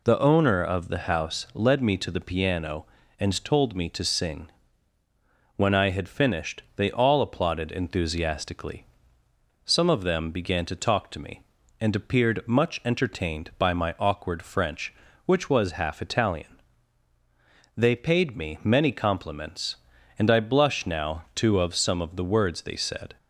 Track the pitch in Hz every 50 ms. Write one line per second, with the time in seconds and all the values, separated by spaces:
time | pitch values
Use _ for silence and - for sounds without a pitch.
0 | _ 117 113 - 127 143 156 165 160 131 98 90 85 80 90 90 85 - - 87
1 | - - 87 82 80 80 - - - - - 104 107 123 139 139 127 107 98 90
2 | - - 85 90 - - 90 92 95 95 90 85 80 76 76 78 - _ _ _
3 | _ _ _ _ 101 101 92 - - - 151 147 139 120 95 92 85 80 - -
4 | 90 - - - 90 82 76 76 76 - _ _ _ _ _ _ _ _ _ _
5 | _ _ _ _ _ _ _ _ _ _ _ - 101 98 98 98 98 98 92 98
6 | 92 - - - 143 131 101 80 - - - - - _ _ - 101 101 - -
7 | 123 135 147 143 113 - - - 92 85 80 80 80 78 78 87 90 82 - 92
8 | 85 78 82 85 82 78 76 71 - - - - - 80 - - - - _ _
9 | _ _ _ _ _ _ _ _ _ _ _ _ _ - - - 170 180 160 110
10 | 92 87 82 80 80 82 82 90 85 - 92 87 85 - 92 - - 120 107 95
11 | - - - - 71 - - - _ _ _ _ _ _ _ _ 113 110 101 104
12 | - _ - 127 120 117 110 - - 117 117 135 160 170 - - - 120 120 -
13 | 131 113 - - 98 82 78 78 - - - - 95 90 87 87 82 82 82 -
14 | 101 101 98 - - 92 87 82 - - - 98 90 76 78 - - - _ -
15 | - - _ _ _ - - - - - 143 120 104 90 87 - 85 78 - -
16 | - - - 123 117 101 85 76 - _ - _ _ _ _ _ _ _ _ _
17 | _ _ _ _ _ _ _ _ _ _ _ _ _ _ _ 110 113 120 120 117
18 | - 160 170 180 185 143 104 82 80 78 78 - - 104 117 139 160 143 107 -
19 | - 104 98 92 - 85 76 73 76 78 - - - - - _ _ _ _ _
20 | _ _ _ - 107 113 113 113 110 110 131 143 147 139 - - - 92 82 78
21 | 76 78 80 82 - _ _ - - 113 104 92 87 87 85 - - - 92 87
22 | 85 82 90 90 90 90 104 110 104 90 80 - - - - - - - - -
23 | - - - _ _